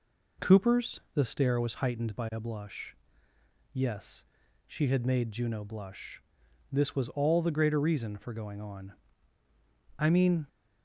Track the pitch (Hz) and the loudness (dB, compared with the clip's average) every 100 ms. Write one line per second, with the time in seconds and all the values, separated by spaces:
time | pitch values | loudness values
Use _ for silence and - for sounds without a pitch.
0 | _ _ _ - - 190 240 240 - - | _ _ _ -10 6 6 8 0 -2 -12
1 | _ - 127 - 127 123 120 - 131 117 | _ -2 -2 0 0 0 -2 -2 -4 -2
2 | 117 107 113 113 113 107 104 - - - | -4 -4 -6 -6 -6 -8 -10 -12 -16 -18
3 | _ _ _ _ _ _ _ 127 127 104 | _ _ _ _ _ _ _ -2 -2 -2
4 | - - - _ _ _ _ - 135 131 | -10 -14 -18 _ _ _ _ -2 0 2
5 | 123 127 117 104 120 113 101 110 98 - | 2 0 0 -2 -2 -2 -6 -8 -8 -12
6 | - - _ _ _ _ _ 135 139 - | -18 -18 _ _ _ _ _ 0 0 0
7 | 117 - 147 170 165 151 151 147 156 151 | -2 0 2 2 2 2 2 4 2 0
8 | 113 104 - 113 107 101 104 98 98 - | -2 -6 -8 -8 -8 -8 -8 -10 -12 -16
9 | _ _ _ _ _ _ _ _ - - | _ _ _ _ _ _ _ _ -20 0
10 | 151 175 180 170 147 _ _ _ | 4 6 6 4 -2 _ _ _